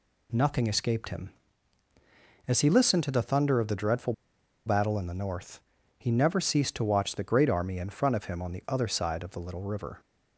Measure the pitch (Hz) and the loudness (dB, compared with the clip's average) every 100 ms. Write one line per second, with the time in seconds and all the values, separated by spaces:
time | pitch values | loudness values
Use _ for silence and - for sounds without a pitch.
0 | _ _ _ 113 139 - 113 104 - 113 | _ _ _ 2 2 2 0 0 0 -2
1 | - - 95 - _ _ _ _ _ _ | -4 -10 -10 -16 _ _ _ _ _ _
2 | _ _ _ _ - 123 147 208 247 180 | _ _ _ _ -2 2 4 4 4 2
3 | 143 131 - 139 143 127 107 101 104 120 | 2 0 2 2 2 2 0 0 0 0
4 | - 113 _ _ _ _ - 101 104 107 | -2 -6 _ _ _ _ 0 2 2 -2
5 | 90 87 98 90 - - _ _ _ _ | -4 -4 -4 -6 -8 -20 _ _ _ _
6 | 123 117 156 190 - 151 135 - 107 101 | 0 2 4 2 0 0 0 -2 2 2
7 | 95 - 95 120 147 87 90 92 92 - | 2 -6 0 4 4 2 -2 -4 -6 -2
8 | 139 113 - 87 90 87 - 127 120 - | 0 0 -4 -6 -6 -8 -4 -2 -2 -2
9 | 85 82 85 98 87 90 98 104 65 - | -2 -4 -6 -8 -8 -6 -6 -6 -6 -12
10 | _ _ _ | _ _ _